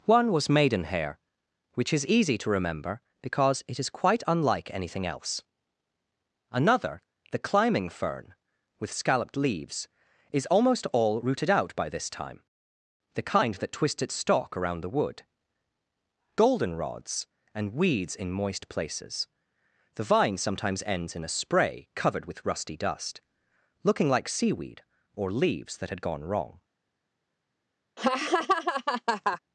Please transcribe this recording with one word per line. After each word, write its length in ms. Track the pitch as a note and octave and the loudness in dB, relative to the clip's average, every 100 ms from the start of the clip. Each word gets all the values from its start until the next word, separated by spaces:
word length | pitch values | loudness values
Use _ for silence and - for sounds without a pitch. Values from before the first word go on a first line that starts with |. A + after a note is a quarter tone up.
One 260 | - A#3 A#3+ | 6 6 6
was 180 | E3 - | 2 4
Maidenhair, 680 | D3 D3 G#2 D#2+ F2+ D2 C#2+ _ _ _ _ _ | 6 6 4 0 -2 -2 -6 _ _ _ _ _
which 180 | - A#2+ | -4 0
is 140 | D#3 C#3 | 0 4
easy 300 | A3+ F3 A2 | 4 4 2
to 100 | - | 2
remember 520 | G2 F2+ D#2 E2+ G#2+ _ _ | 2 2 -2 -4 -8 _ _
because 420 | B2+ - C3+ C3+ - | -6 2 2 2 -4
it 120 | B2+ | -6
is 100 | C3+ | -6
quite 340 | - F#3 A3+ - | 2 2 2 2
unlike 460 | E3+ C#3 F#2 - | 2 2 2 -2
anything 320 | G2 F2 G2 | -6 -4 -2
else. 380 | F2+ C2+ - - _ _ _ _ _ _ _ _ _ _ _ | -4 -4 -8 -10 _ _ _ _ _ _ _ _ _ _ _
Another, 520 | B2 E3+ B3 D2 D2 _ _ _ | 2 4 2 0 -8 _ _ _
the 80 | - | -6
Climbing 500 | - G3+ A#3 D#3 F2+ | 2 2 4 2 -2
Fern, 440 | - F2 C2+ - - _ _ _ _ | -4 -4 -4 -12 -20 _ _ _ _
with 140 | G#2+ | -8
scalloped 420 | - - C3 G#2 | -4 0 0 0
leaves, 540 | C#3 C#3 F2+ C#2 - - _ _ _ _ | -2 -2 -2 -6 -12 -12 _ _ _ _
is 160 | C#3+ - | -4 2
almost 400 | F#3+ B3+ B3 - | 4 4 2 2
all 280 | A#2+ A2 A2 | 2 4 2
rooted 300 | A#2+ C3+ D#3 | 0 0 2
out 240 | G3 F2+ | 2 0
by 140 | - D#2+ | -4 -4
this 200 | D#2 - | -4 -8
time, 320 | - C#2 G#1+ _ _ _ _ _ _ _ | -8 -10 -12 _ _ _ _ _ _ _
the 80 | - | -6
kind 320 | - G3+ B2+ | 2 2 2
that 160 | G2 - | 0 -6
twist 300 | - D3+ - | -2 -2 0
its 120 | C3+ | -6
stalk 420 | - - D3+ - | -4 2 0 0
around 260 | F#2+ F2 F2 | -4 -2 -2
the 80 | F2 | -4
wood 340 | C3+ F#2 - - _ _ _ _ _ _ _ _ _ _ - | -2 -2 -4 -20 _ _ _ _ _ _ _ _ _ _ 4
Goldenrods 880 | A#3 A#3+ G#2 E2 D2 A#1 - - - _ _ | 4 4 0 -2 -4 -6 -8 -10 -10 _ _
and 180 | G#2+ G#2 | -6 -4
weeds 420 | B2 F#3+ A#2 F2+ | 0 0 0 -2
in 160 | - F#2 | -6 -4
moist 380 | F#2 G2+ F#2+ - | -2 -2 -4 -6
places; 580 | - D#2 - - - - _ _ _ _ _ _ | -6 -6 -8 -10 -8 -8 _ _ _ _ _ _
the 80 | - | -10
vine 340 | G#2+ A3 D3 F#2+ | 2 2 4 0
sometimes 460 | - F#2+ G#2 F#2+ | -4 -2 -2 -2
ends 320 | G#2 F#2 E2+ | -2 -4 -4
in 80 | E2+ | -8
a 40 | D#2+ | -6
spray 600 | - - F3 A2 B1 - | -6 0 2 2 -2 -14
covered 320 | - D3 F#2+ D#2+ | -2 0 0 -8
with 180 | - | -6
rusty 320 | G2 F2 - D#2+ | -4 -4 -6 -4
dust, 440 | G2 D2+ - - _ _ _ _ _ _ | -4 -4 -10 -12 _ _ _ _ _ _
looking 240 | E3+ - D#3 | -2 2 2
like 220 | B2 - | 2 0
seaweed 540 | - A#3 G#2+ C2+ A1+ _ _ _ | -2 0 0 -6 -14 _ _ _
or 160 | - F#2+ | -6 -4
leaves 460 | G#2+ F3 E2+ - - | 0 0 0 -8 -10
that 120 | F#2+ | -8
had 100 | F2+ | -6
gone 240 | F2+ D2+ | -4 -6
wrong. 360 | D#2 G2+ A#1+ F2 _ _ _ _ _ _ _ _ _ _ _ _ _ - B3+ C4 D4 E4+ - F4+ E4+ C4+ C#4+ B3 - G#3 G#3 F3 _ | -4 -4 -4 -12 _ _ _ _ _ _ _ _ _ _ _ _ _ -2 0 0 0 0 2 0 0 -4 -2 -2 -2 0 -2 -4 _